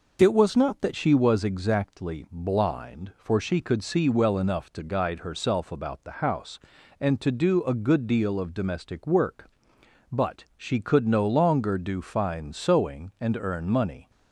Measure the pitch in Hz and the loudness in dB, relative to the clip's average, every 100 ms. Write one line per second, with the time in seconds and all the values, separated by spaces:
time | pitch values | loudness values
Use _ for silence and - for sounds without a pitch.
0 | _ - 190 220 208 247 269 220 - - | _ 4 6 6 4 4 2 0 -6 0
1 | 156 143 123 113 107 92 98 107 101 - | 4 6 6 4 0 -2 0 0 -2 -8
2 | 87 80 - 85 87 98 98 64 60 76 | -8 -8 -10 -8 -2 0 0 -2 -12 -14
3 | 98 _ - 110 - 180 - 117 - 175 | -14 _ -2 -2 0 -4 0 -2 0 0
4 | 156 117 113 98 95 87 - - 82 98 | 2 4 2 2 0 -2 -6 -12 -4 -2
5 | 90 85 90 82 - 95 - 73 76 67 | -2 -4 -8 -6 -2 -2 -4 -10 -10 -10
6 | - - 147 87 - - - - - _ | -14 -6 -4 -4 -10 -20 -20 -20 -20 _
7 | 143 131 139 120 175 185 131 123 107 160 | -2 0 -2 0 2 2 0 -2 2 2
8 | 113 117 104 98 90 90 95 87 - 87 | 2 0 2 -2 -4 -4 -4 -6 -8 -10
9 | 143 180 127 - - _ _ _ _ _ | 0 0 0 -4 -20 _ _ _ _ _
10 | _ 120 107 - - _ - 123 - 147 | _ -2 -2 -4 -20 _ -4 -4 2 2
11 | 113 110 104 127 170 147 104 95 90 95 | 4 2 2 2 2 2 0 -2 -4 -6
12 | - 110 98 82 76 - - 175 85 71 | -4 -4 -2 -4 -10 -6 2 2 2 -6
13 | 92 _ 113 110 92 87 85 127 101 65 | -16 _ -4 -2 -2 -4 0 0 0 -6
14 | - _ _ | -20 _ _